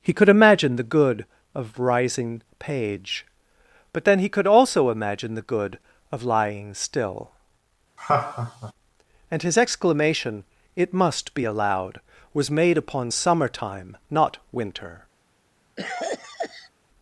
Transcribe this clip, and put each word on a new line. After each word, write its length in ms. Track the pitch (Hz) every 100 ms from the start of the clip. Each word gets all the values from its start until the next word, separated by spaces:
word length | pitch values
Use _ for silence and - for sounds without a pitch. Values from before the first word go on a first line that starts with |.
He 120 | -
could 160 | - 202
imagine 460 | 202 220 196 143
the 80 | 123
good 420 | 113 156 139 110 - _ _
of 240 | 139 113 117
rising; 640 | 123 120 123 123 117 117 _ _
page 680 | - 139 107 98 95 - - _ _ _ _ _ _
but 120 | 165
then 140 | - 196
he 100 | 185
could 180 | - 190
also 420 | 220 262 - 127
imagine 460 | 110 104 101 117
the 60 | 110
good 360 | - 113 101 - _ _ _
of 120 | 127
lying 500 | 123 110 104 104 104
still; 580 | 95 - 143 107 - - _ _ _ _ _ _ - - 139 - - 117 - 107 _ _ _ _ _ _
and 120 | 160
his 140 | 175 180
exclamation, 840 | 240 - 180 147 151 160 123 107 - _ _
it 180 | - 175
must 420 | 185 175 - -
be 120 | -
allowed, 560 | 117 107 104 95 92 - _ - _
was 160 | 151 135
made 280 | 151 175 156
upon 340 | - 139 120
summer 400 | 110 180 165 131
time, 480 | - 107 98 92 98 _
not 280 | 151 151 - _
winter. 500 | 123 104 - 92 85 _ _ _ _ _ _ _ - - 719 - - - - 679 - - _ _ _